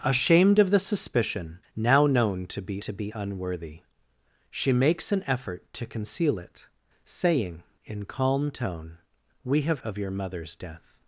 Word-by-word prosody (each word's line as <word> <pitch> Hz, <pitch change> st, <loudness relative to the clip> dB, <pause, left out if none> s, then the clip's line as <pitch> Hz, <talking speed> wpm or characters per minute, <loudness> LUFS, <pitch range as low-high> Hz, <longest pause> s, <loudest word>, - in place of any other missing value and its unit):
Ashamed 165 Hz, +9 st, +6 dB
of 205 Hz, -3 st, +6 dB
the 200 Hz, -, +6 dB
suspicion, 110 Hz, -, -1 dB, 0.2 s
now 135 Hz, +7 st, +5 dB
known 105 Hz, -9 st, +1 dB
to 100 Hz, -, -6 dB
be 100 Hz, +1 st, -7 dB
to 105 Hz, -, -6 dB
be 105 Hz, +1 st, -6 dB
unworthy, 90 Hz, -6 st, -7 dB, 0.7 s
she 130 Hz, -, +1 dB
makes 150 Hz, +7 st, +2 dB
an 200 Hz, -2 st, 0 dB
effort 125 Hz, -10 st, -3 dB
to 120 Hz, -, -6 dB
conceal 115 Hz, -, -1 dB
it, 90 Hz, -, -16 dB, 0.4 s
saying 110 Hz, -, -1 dB, 0.2 s
in 105 Hz, -1 st, -8 dB
calm 135 Hz, +5 st, 0 dB
tone 85 Hz, -, -7 dB, 0.4 s
"We 145 Hz, +4 st, +1 dB
have 160 Hz, 0 st, 0 dB
of 110 Hz, -3 st, -6 dB
your 100 Hz, -2 st, -4 dB
mother's 90 Hz, -4 st, -6 dB
death." 80 Hz, -2 st, -14 dB
110 Hz, 150 wpm, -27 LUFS, 90-140 Hz, 0.7 s, Ashamed